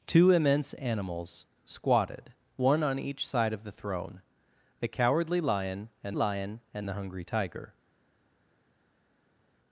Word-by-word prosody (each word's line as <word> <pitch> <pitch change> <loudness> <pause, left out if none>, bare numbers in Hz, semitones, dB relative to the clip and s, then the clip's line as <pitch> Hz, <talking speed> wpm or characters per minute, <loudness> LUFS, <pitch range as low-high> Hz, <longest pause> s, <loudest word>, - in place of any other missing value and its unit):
Two 175 +2 +9
immense 145 -4 +4
animals 95 -9 -4 0.2
squatted, - - 0 0.2
one 140 +5 +4
on 135 -2 +1
each 140 0 -3
side 115 -4 +1
of 110 0 -7
the 105 - -9
throne 95 -2 -6 0.6
the - - -1
Cowardly 165 +8 +2
Lion 100 - -1
and 100 0 -5
Lion 100 +2 -1
and 105 -1 -5
the 100 - -3
Hungry 95 -2 -6
Tiger. 100 -1 -4
110 Hz, 125 wpm, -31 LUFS, 100-140 Hz, 0.6 s, Two